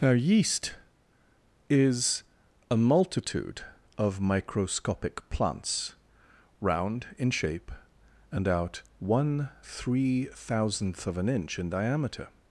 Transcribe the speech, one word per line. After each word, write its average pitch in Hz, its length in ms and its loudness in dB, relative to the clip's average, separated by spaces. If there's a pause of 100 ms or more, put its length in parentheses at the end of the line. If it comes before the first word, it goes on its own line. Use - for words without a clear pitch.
Now 131 120 6
yeast 165 640 2 (920)
is 135 540 4 (480)
a 123 40 4
multitude 127 840 2 (380)
of 98 200 0
microscopic - 1080 -2
plants - 680 -4 (640)
round 101 600 -2
in 123 100 2
shape 85 420 -4 (600)
and 95 160 -2
out 87 340 0 (160)
one 139 540 0 (100)
three 127 640 -2
thousandth 107 800 -2
of 90 140 -2
an 95 100 0
inch 101 300 -2
in 87 100 -4
diameter. 117 600 -2 (220)